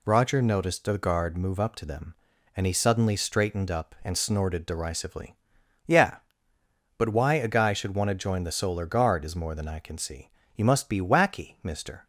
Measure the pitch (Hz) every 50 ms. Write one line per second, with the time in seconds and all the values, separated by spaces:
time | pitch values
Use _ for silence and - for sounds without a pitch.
0 | _ 107 107 117 127 - - 135 123 113 104 95 92 92 - - - 104 104 98
1 | - 95 87 85 85 85 80 90 92 95 95 92 104 113 - - 78 76 71 -
2 | 80 80 - _ _ _ _ _ _ _ _ 101 95 92 87 - - 117 113 117
3 | 113 110 104 - - - - 110 104 107 - 101 95 90 87 80 78 _ - -
4 | - - 92 - - - 107 101 95 92 85 85 85 - 85 82 82 82 82 -
5 | - 80 - 80 - - - _ _ _ _ _ _ _ _ _ _ - 165 170
6 | 131 - - - _ _ _ _ _ _ _ _ _ _ _ _ _ _ _ _
7 | 117 110 107 113 123 143 156 156 117 110 110 117 110 107 104 - - 101 95 101
8 | 101 101 98 92 - 101 92 92 87 85 - - - 95 87 87 85 82 - 117
9 | 123 117 95 80 73 80 82 85 82 80 80 78 78 78 78 78 - - 80 82
10 | - - - - - _ _ _ _ _ _ - 107 117 139 135 - _ 110 95
11 | 92 90 123 165 196 190 - - 76 - _ _ - 92 78 - - - - -
12 | _